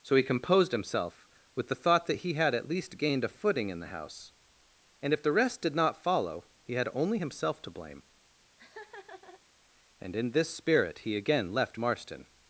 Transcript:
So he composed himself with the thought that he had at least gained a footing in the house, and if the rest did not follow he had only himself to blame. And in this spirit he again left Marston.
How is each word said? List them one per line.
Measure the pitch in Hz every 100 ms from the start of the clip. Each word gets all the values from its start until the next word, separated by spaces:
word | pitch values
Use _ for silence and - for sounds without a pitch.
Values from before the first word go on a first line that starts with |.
So | -
he | 135
composed | 127 127 - 190 165
himself | 117 - 110 87 - - _ _
with | - -
the |
thought | 131 170 170 170
that | -
he | 180
had | 151 156
at | 120 131
least | 180 - -
gained | 147 135
a | 113
footing | - 208 156 104
in | 87
the | 87
house, | 90 78 - - _ _ _ _ _ _ _
and | 143
if | 151
the | 151
rest | 170 247 -
did | 165
not | 147 160 -
follow | 170 180 90 80 - _
he | -
had | 120 123
only | 127 175 226
himself | 160 - 156 151
to | -
blame. | 85 80 69 _ _ _ _ _ _ - 427 415 427 381 370 - 359 _ _ _ _ _ _
And | 95 98
in | 120
this | 135 160
spirit | - - 156 90 -
he | 113 104
again | 104 147 90
left | 113 120 -
Marston. | 120 113 - 69 - _